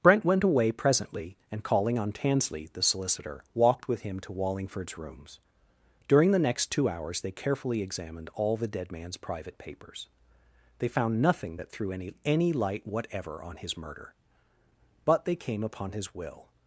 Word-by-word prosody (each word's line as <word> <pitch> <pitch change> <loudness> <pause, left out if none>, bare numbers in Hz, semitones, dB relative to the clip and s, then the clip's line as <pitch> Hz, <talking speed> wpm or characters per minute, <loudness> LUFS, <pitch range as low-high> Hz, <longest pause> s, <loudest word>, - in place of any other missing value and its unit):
Brent 185 +2 +9
went 190 +2 +4
away 130 - +5
presently, 115 - +1
and 110 0 -7
calling 115 +4 +2
on 105 -1 -2
Tansley, 125 - 0
the 90 - -10
solicitor, 95 0 +2
walked 120 +3 +4
with 120 -5 -1
him 95 -3 -7
to 100 - -12
Wallingford's 95 -1 -5
rooms. 80 -3 -14 0.7
During 150 +7 +8
the 195 - +5
next 145 -7 +2
two 140 -5 +3
hours 85 0 -4
they 95 - -5
carefully 125 -1 -2
examined 85 -4 -8
all 105 +1 0
the 115 +1 -2
dead 95 -4 -7
man's 85 +2 -8
private - - -9
papers. - - -13 0.7
They 120 - 0
found 115 -1 0
nothing 145 - +2
that 85 - -12
threw 105 -4 -5
any 95 +1 -8
any 165 +4 +3
light 105 -8 -2
whatever 105 -4 -6
on - - -12
his - - -5
murder. - - -13 0.9
But 160 +2 +4
they 175 -1 0
came 110 -8 -5
upon 100 -3 -7
his 100 -4 -7
will. - - -12
110 Hz, 175 wpm, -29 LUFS, 95-135 Hz, 0.9 s, Brent